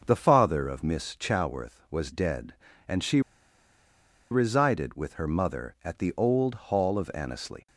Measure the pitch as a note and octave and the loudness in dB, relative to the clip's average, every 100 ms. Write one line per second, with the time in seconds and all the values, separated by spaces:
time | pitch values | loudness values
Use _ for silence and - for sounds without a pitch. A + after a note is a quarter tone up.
0 | - A#2 - C#3 G#2 D2+ C2+ C2 D#2 D#2+ | 2 2 6 6 6 2 -2 -2 -2 -2
1 | - - - G2+ D#2 C2 A#1 - _ D#2 | -6 -10 -2 0 0 -4 -12 -16 _ -6
2 | D2+ - F2 C2 A#1 - - - - F#2+ | -4 -2 -2 -2 -8 -18 -20 -20 -6 -4
3 | - C#3+ - _ _ _ _ _ _ _ | 2 0 0 _ _ _ _ _ _ _
4 | _ _ _ B2 A#2 C3 C#3+ A2 C2+ - | _ _ _ 0 2 2 2 0 -4 -6
5 | D2 - D#2+ E2 F2+ C2 B1 _ E2+ - | -8 -4 -2 0 0 -2 -10 _ -12 -2
6 | F2+ - A#2+ B2+ C3 A#2+ - G2+ F#2+ G2+ | -2 2 2 2 0 -4 -2 0 2 0
7 | E2 - C#2 A#1+ - - _ | -4 -6 -6 -8 -10 -14 _